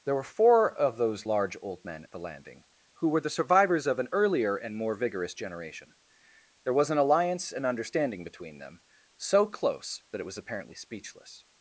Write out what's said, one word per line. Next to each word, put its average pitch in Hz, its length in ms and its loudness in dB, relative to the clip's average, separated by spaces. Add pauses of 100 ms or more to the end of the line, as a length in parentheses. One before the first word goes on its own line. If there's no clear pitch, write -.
There 139 120 0
were 135 80 -2
four 226 520 6
of 131 220 2
those 113 300 0
large 101 360 0
old 95 220 -8
men 80 220 -12
at - 80 -20
the 92 80 -12
Landing, 71 460 -14 (340)
who 165 100 0
were 156 120 2
the 147 100 -4
survivors 170 560 2
of 127 120 0
an 123 140 -4
earlier 160 440 2
and 107 200 -8
more 110 180 -2
vigorous 98 380 -2
generation. 85 640 -12 (720)
There 127 100 0
was 143 160 4
an 151 80 2
alliance 170 520 2
and 135 140 -6
understanding 120 580 -2
between 82 360 -14
them, 69 240 -18 (340)
so 208 300 2
close - 640 -4
that 101 100 -8
it 82 40 -6
was - 120 -10
apparently 104 380 -10
speechless. - 720 -16 (140)